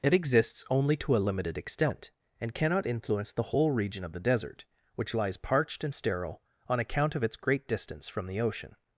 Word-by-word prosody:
It 140 +6 +6
exists 130 -11 +4
only 140 +3 +3
to - - +2
a 110 - +4
limited 95 -5 -2
extent, - - -1 0.3
and 115 0 -5
cannot 175 +5 +2
influence 110 -3 -1
the 115 -1 -3
whole 155 +3 +5
region 100 -7 -1
of 85 -3 -8
the 90 - -10
desert, 125 -2 0 0.3
which - - -3
lies 100 -4 0
parched 135 - +1
and 150 -2 -1
sterile, 90 - -2 0.3
on 125 -1 +2
account 145 +6 0
of - - -4
its 115 - +1
great 135 0 0
distance - - -3
from 105 -3 -6
the 95 +3 -5
ocean." 115 -2 -3
115 Hz, 200 wpm, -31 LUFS, 100-140 Hz, 0.3 s, It